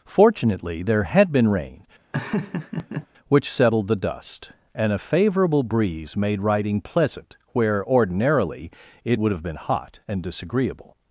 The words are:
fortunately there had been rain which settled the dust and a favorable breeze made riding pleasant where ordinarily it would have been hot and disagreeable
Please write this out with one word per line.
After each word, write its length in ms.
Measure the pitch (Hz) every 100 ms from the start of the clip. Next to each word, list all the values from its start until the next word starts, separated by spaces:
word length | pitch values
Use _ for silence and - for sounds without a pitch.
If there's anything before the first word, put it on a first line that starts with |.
fortunately 760 | - - 220 214 117 92 85 82
there 200 | 95 107
had 280 | 90 185 196
been 160 | 139 113
rain 380 | 98 69 64 _ _ _ - - 208 - 175 - - - - - _ _
which 240 | 139 -
settled 360 | - 120 110 98
the 80 | 104
dust 540 | 90 65 - - - - _
and 200 | - 107
a 60 | 101
favorable 640 | - 160 214 185 180 147
breeze 520 | 117 113 104 80 76
made 260 | 104 104 104
riding 380 | 104 104 104 104
pleasant 560 | - 170 147 - - - _
where 340 | 120 110 104
ordinarily 880 | 107 127 104 87 135 147 87 65 80 - - _
it 160 | 117 113
would 140 | 107
have 120 | 90
been 140 | 85 76
hot 440 | - 95 - - -
and 160 | 98
disagreeable 720 | 87 - 85 120 117 69 - _ _